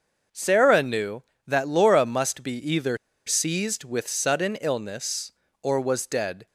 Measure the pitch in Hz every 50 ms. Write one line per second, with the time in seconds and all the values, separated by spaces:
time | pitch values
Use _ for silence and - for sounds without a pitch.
0 | _ _ _ _ _ _ _ - - - 190 214 247 277 233 165 139 127 117 110
1 | 104 101 104 123 _ _ _ _ _ - 135 139 135 147 147 165 196 220 196 151
2 | 127 117 117 127 135 - - - 127 131 123 120 - 147 160 160 131 135 123 113
3 | _ _ _ _ _ - - - - 165 165 180 202 220 214 - - 123 120 120
4 | - - - - - 139 143 147 180 196 214 196 - 156 131 117 107 101 98 120
5 | - - - - - - _ _ _ _ _ _ - 139 139 135 131 131 131 127
6 | - _ 143 120 107 95 92 95 110 _